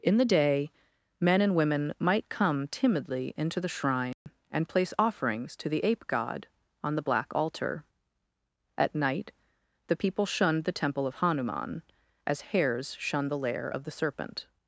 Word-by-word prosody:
In 185 Hz, +6 st, +5 dB
the 260 Hz, -, +6 dB
day 145 Hz, -, +4 dB, 0.5 s
men 180 Hz, +2 st, +6 dB
and 200 Hz, -2 st, +4 dB
women 150 Hz, -2 st, +2 dB
might 190 Hz, +5 st, +3 dB
come 145 Hz, -9 st, +1 dB
timidly 140 Hz, -, 0 dB
into 165 Hz, +4 st, -1 dB
the 180 Hz, -, -1 dB
shrine 130 Hz, -1 st, -2 dB, 0.2 s
and 160 Hz, -, -1 dB
place 185 Hz, -1 st, +1 dB
offerings 130 Hz, -, 0 dB
to 155 Hz, -, -4 dB
the 155 Hz, 0 st, -1 dB
ape 225 Hz, +3 st, +1 dB
god -, -, -2 dB, 0.4 s
on 150 Hz, 0 st, -1 dB
the 155 Hz, -, -1 dB
black 125 Hz, -6 st, +1 dB
altar. 155 Hz, 0 st, -2 dB, 0.9 s
At -, -, +2 dB
night 135 Hz, -3 st, 0 dB, 0.6 s
the 170 Hz, -, +3 dB
people 195 Hz, +3 st, 0 dB
shunned 160 Hz, -6 st, +2 dB
the 180 Hz, -, 0 dB
temple 140 Hz, -4 st, -1 dB
of 130 Hz, 0 st, -3 dB
Hanuman 160 Hz, -9 st, -1 dB, 0.4 s
as -, -, -3 dB
hares 120 Hz, +4 st, +1 dB
shun 145 Hz, -1 st, -1 dB
the 145 Hz, +1 st, -2 dB
lair 130 Hz, -4 st, -2 dB
of 135 Hz, -, -5 dB
the 155 Hz, -, -8 dB
serpent. 155 Hz, -1 st, -4 dB
155 Hz, 165 wpm, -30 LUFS, 140-180 Hz, 0.9 s, the